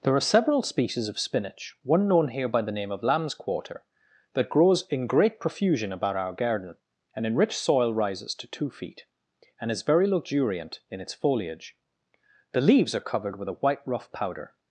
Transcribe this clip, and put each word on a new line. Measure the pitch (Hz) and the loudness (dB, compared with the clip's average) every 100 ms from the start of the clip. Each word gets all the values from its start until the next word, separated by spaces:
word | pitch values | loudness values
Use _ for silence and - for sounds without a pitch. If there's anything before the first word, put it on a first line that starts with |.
There | - | 2
are | 135 | 2
several | - 220 247 285 | 4 4 4 0
species | - - 120 - 107 | 0 -2 -2 -2 -6
of | - | -6
spinach, | - 120 98 - - _ | -4 -4 -4 -12 -18 _
one | 123 165 202 | 0 2 4
known | 175 147 | 4 2
here | 123 123 | -2 0
by | 117 | 0
the | 107 | 0
name | 104 101 | -4 -4
of | 98 | -2
lamb's | 117 156 156 | 0 0 -2
quarter, | - - 85 - - _ _ _ _ _ | -8 -4 -4 -6 -16 _ _ _ _ _
that | - 120 | -4 0
grows | 147 180 180 - | 4 6 4 0
in | 131 | -4
great | 120 135 220 - | 2 4 2 0
profusion | 165 - 196 135 104 | -6 0 2 2 0
about | 92 101 | -2 -2
our | 95 92 | -2 -4
garden, | 90 120 110 92 82 _ _ _ | -2 -2 -2 -4 -16 _ _ _
and | - 113 | -6 -2
in | |
rich | 113 - | 0 0
soil | - - 139 120 | 0 0 2 2
rises | 110 104 98 - | 0 -2 -4 -8
to | - - | -12 -12
two | - 143 | -6 -6
feet, | - 87 - - _ _ _ _ _ | -6 -14 -14 -20 _ _ _ _ _
and | 117 | -6
is | 110 | -2
very | - 160 202 | 2 4 4
luxuriant | 185 - 143 127 90 80 - _ | 0 0 0 2 -2 -6 -14 _
in | 95 | -12
its | 92 | -10
foliage; | - 147 127 87 80 - _ _ _ _ _ _ _ _ | -2 0 0 -2 -8 -14 _ _ _ _ _ _ _ _
the | 135 | 2
leaves | 143 269 - | 6 6 4
are | 107 - | -2 -4
covered | 113 101 98 | -4 -4 -6
with | 98 | -8
a | 92 | -2
white | 139 143 | -2 -2
rough | - 117 - | -4 -6 -6
powder. | - 98 82 - _ _ | -6 -6 -6 -14 _ _